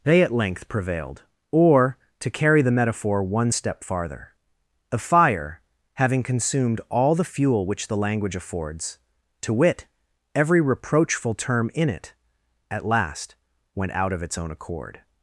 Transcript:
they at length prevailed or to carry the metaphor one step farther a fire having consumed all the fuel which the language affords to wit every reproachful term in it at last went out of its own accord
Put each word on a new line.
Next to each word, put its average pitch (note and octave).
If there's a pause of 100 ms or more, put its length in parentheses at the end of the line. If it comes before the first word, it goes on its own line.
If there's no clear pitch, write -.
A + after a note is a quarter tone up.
they F3
at C#3+
length G#2+
prevailed E2+ (280)
or D3 (220)
to -
carry D#3
the B2+
metaphor A2+
one A2
step -
farther E2 (560)
a A#2
fire G#2 (340)
having C3
consumed A#2+
all C3
the E3
fuel B2
which -
the A2
language G2+
affords E2 (420)
to A#2
wit D3+ (480)
every D#3
reproachful C3+
term A#2
in D#3
it - (560)
at G2
last G#2 (400)
went F#2+
out F#2+
of F2
its E2
own E2
accord D#2 (220)